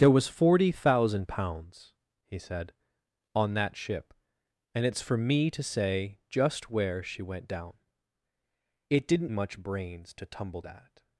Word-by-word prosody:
'There 140 - +12
was 135 -1 +7
forty 180 +2 +6
thousand 115 - +3
pounds,' 85 -2 -7 0.3
he 95 - -10
said, 85 -1 -8 0.6
'on 105 -1 +2
that 105 -1 0
ship, - - -7 0.6
and 115 - 0
it's 125 - +1
for 125 - -1
me 145 +7 +3
to 150 - -6
say 100 -5 -1
just 135 -1 0
where 95 -4 -1
she - - -8
went 95 -1 -9
down.' 85 -3 -8 1.1
It 140 -1 +3
didn't 170 -3 +2
much 100 -2 -4
brains 95 -1 -8
to 100 0 -13
tumble 95 -5 -9
that. 90 - -19
100 Hz, 150 wpm, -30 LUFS, 95-130 Hz, 1.1 s, There